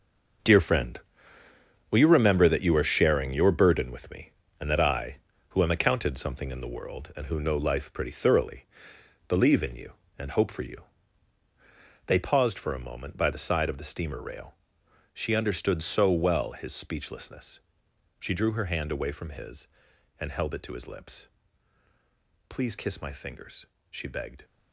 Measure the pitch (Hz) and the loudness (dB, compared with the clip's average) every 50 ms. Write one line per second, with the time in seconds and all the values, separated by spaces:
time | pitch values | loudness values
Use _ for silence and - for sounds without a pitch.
0 | _ _ _ _ _ _ _ _ _ - 104 98 90 - 85 71 60 58 60 - | _ _ _ _ _ _ _ _ _ 8 8 8 8 6 2 2 0 -4 -10 -14
1 | - _ _ _ _ - - - - - _ _ _ _ _ _ _ _ - 113 | -16 _ _ _ _ -20 -20 -20 -20 -20 _ _ _ _ _ _ _ _ 6 6
2 | 143 160 170 139 113 104 95 90 90 82 78 71 - 85 80 76 71 - - - | 8 8 8 8 8 6 8 8 6 6 6 4 2 4 4 4 2 2 2 4
3 | 85 78 76 71 67 67 65 73 85 98 85 - 98 90 82 - 65 62 62 - | 4 4 4 2 0 -2 0 4 4 4 6 6 6 6 6 2 -2 -6 -8 -12
4 | - - - - - - _ _ _ _ _ _ 73 73 76 - 82 73 65 58 | -14 -14 -16 -16 -18 -20 _ _ _ _ _ _ -4 -2 2 2 2 2 0 -2
5 | 58 60 69 - _ _ _ _ _ _ - 92 87 82 85 - - 127 127 123 | -6 -8 -12 -16 _ _ _ _ _ _ 0 0 2 2 2 0 2 0 0 0
6 | - - 65 - - 69 64 - 69 67 64 62 62 60 60 57 53 - - 69 | -2 -2 -2 -2 -4 -4 -6 -6 -8 -8 -6 -8 -8 -8 -8 -10 -10 -10 -10 -12
7 | - - - - 69 67 80 78 76 78 78 73 73 76 71 69 - - _ - | -12 -12 -12 -10 -6 -4 -4 -2 0 0 0 0 0 0 -2 -2 -4 -8 _ -8
8 | 62 60 - - - 123 127 85 - - - - _ _ _ - - - - - | -8 -8 -8 0 4 4 4 4 2 0 -10 -16 _ _ _ -20 -20 -20 -20 -20
9 | - _ _ _ _ _ 92 90 117 143 147 98 76 64 60 57 50 - - _ | -20 _ _ _ _ _ 2 2 4 4 4 2 0 -4 -6 -10 -14 -16 -18 _
10 | _ _ _ - 69 69 - - 107 - - - 73 - - - - _ _ _ | _ _ _ -12 -10 -2 0 0 0 0 -2 -10 -8 -10 -10 -16 -20 _ _ _
11 | _ _ _ _ _ _ _ _ _ _ _ _ _ _ _ _ - - _ _ | _ _ _ _ _ _ _ _ _ _ _ _ _ _ _ _ -20 -20 _ _
12 | _ - 92 90 - - - 139 127 120 - - - 76 69 65 62 60 60 62 | _ 0 0 0 2 2 2 4 4 2 0 -4 -6 -6 -6 -6 -8 -10 -10 -10
13 | 65 76 - - 82 76 71 - - - 87 80 78 76 71 65 - - - - | -12 -12 -2 0 0 0 0 -2 -2 0 0 0 0 -2 -4 -6 -8 -10 -6 -6
14 | 82 76 65 58 55 57 55 50 - - _ _ _ _ _ _ _ _ _ _ | -6 -6 -6 -8 -8 -10 -10 -12 -14 -18 _ _ _ _ _ _ _ _ _ _
15 | _ _ _ - - - 107 110 110 107 92 - - 98 90 80 - - - - | _ _ _ -8 -4 -2 -2 0 0 0 -2 0 0 0 0 2 0 0 2 4
16 | 104 95 90 82 82 90 85 76 57 57 62 - - 64 - - - _ - 76 | 4 4 4 4 2 2 2 2 -2 -4 -8 -10 -10 -8 -8 -8 -6 _ -8 -8
17 | - - - - - - - 73 - - - - _ _ _ _ _ _ _ _ | -6 -10 -10 -10 -12 -12 -12 -16 -16 -16 -16 -18 _ _ _ _ _ _ _ _
18 | _ _ _ _ - - 92 87 107 113 110 113 101 85 87 80 76 76 76 71 | _ _ _ _ -4 -4 -2 0 0 0 0 -2 -4 -4 -4 -4 -2 -4 -4 -4
19 | 73 73 71 - 85 76 71 64 55 53 60 - - _ _ _ _ _ _ _ | -4 -6 -6 -8 -10 -10 -10 -12 -12 -12 -12 -14 -16 _ _ _ _ _ _ _
20 | _ _ _ _ 78 78 73 92 82 76 73 - - - 62 60 58 - 52 50 | _ _ _ _ -10 -8 -4 -4 -4 -4 -4 -8 -10 -10 -12 -12 -10 -12 -14 -14
21 | - - - - - _ _ _ _ _ _ _ _ _ _ _ _ _ _ _ | -14 -14 -14 -14 -14 _ _ _ _ _ _ _ _ _ _ _ _ _ _ _
22 | _ _ _ _ _ _ _ _ _ _ - - 131 117 - - - - - - | _ _ _ _ _ _ _ _ _ _ -6 -4 -2 -2 -4 -4 -4 -6 -6 -6
23 | - 71 67 - - 71 62 - - - - - - _ _ _ _ _ - - | -8 -10 -10 -10 -12 -12 -12 -14 -16 -16 -16 -18 -18 _ _ _ _ _ -14 -12
24 | - 67 65 67 57 60 65 - - _ _ _ _ _ | -12 -8 -8 -8 -10 -10 -14 -20 -20 _ _ _ _ _